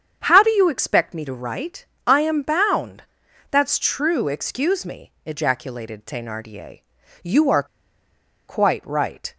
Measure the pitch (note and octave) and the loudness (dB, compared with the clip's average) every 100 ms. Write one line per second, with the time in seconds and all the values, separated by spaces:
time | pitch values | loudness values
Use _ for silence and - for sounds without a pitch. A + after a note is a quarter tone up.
0 | _ _ - F4 G#4+ G#4+ F#4 B3+ - F#3+ | _ _ 6 6 8 4 2 2 2 0
1 | - E3 C#3 B2+ B2 B2+ E4 - _ _ | 0 -8 -8 -6 -6 -6 -8 -14 _ _
2 | - C#4+ D#4 D#4 C#4 D#4 G#4 B3+ A2+ G2 | 2 2 2 -2 0 0 0 0 -4 -14
3 | - _ _ _ _ C#4+ C#4 - - - | -20 _ _ _ _ 0 0 -2 -4 -2
4 | D4+ E4 D3+ D3 - - D4+ F#4+ F3 F2 | 0 0 -2 -4 -6 -2 -2 -2 -4 -12
5 | D#2+ _ - D3+ C#3+ B2+ C#3 A#2+ A2 G#2+ | -16 _ -10 -2 0 0 -4 -8 -10 -12
6 | - B2+ A#2 A2 A2 G#2 D2+ G#1+ _ _ | -8 -8 -6 -8 -10 -14 -14 -18 _ _
7 | _ - E3+ A#3 D#4 D#3 - _ _ _ | _ -14 0 2 4 2 0 _ _ _
8 | _ _ _ _ _ - G3+ C3+ - D3 | _ _ _ _ _ 0 2 2 -4 -2
9 | A2 - - | -2 -4 -16